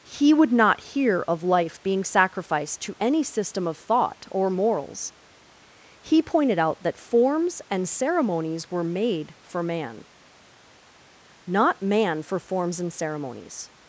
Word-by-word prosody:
He 290 Hz, +1 st, +4 dB
would 310 Hz, -2 st, +5 dB
not 225 Hz, -4 st, +5 dB
hear 235 Hz, -10 st, 0 dB
of 170 Hz, 0 st, -2 dB
life 180 Hz, -2 st, +1 dB
being 195 Hz, 0 st, 0 dB
sacrificed 185 Hz, -6 st, +1 dB
to 200 Hz, -, -7 dB
any 285 Hz, +9 st, +2 dB
system 200 Hz, -6 st, -4 dB
of 160 Hz, -2 st, -4 dB
thought 235 Hz, +7 st, 0 dB
or 190 Hz, 0 st, 0 dB
morals. 200 Hz, +5 st, -2 dB, 0.9 s
He 320 Hz, 0 st, +4 dB
pointed 280 Hz, -, +1 dB
out 160 Hz, +3 st, 0 dB
that 170 Hz, -, -2 dB
forms 290 Hz, +9 st, +1 dB
and 185 Hz, -2 st, -2 dB
ceremonies 170 Hz, -, -1 dB
were 175 Hz, -1 st, -3 dB
made 180 Hz, -1 st, -3 dB
for 175 Hz, -, -7 dB
man, 160 Hz, -10 st, -6 dB, 1.4 s
not 195 Hz, +3 st, +2 dB
man 195 Hz, -5 st, +1 dB
for 185 Hz, +5 st, -5 dB
forms 175 Hz, -1 st, -4 dB
and 175 Hz, -1 st, -4 dB
ceremonies. 150 Hz, -6 st, -8 dB
190 Hz, 140 wpm, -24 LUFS, 170-230 Hz, 1.4 s, would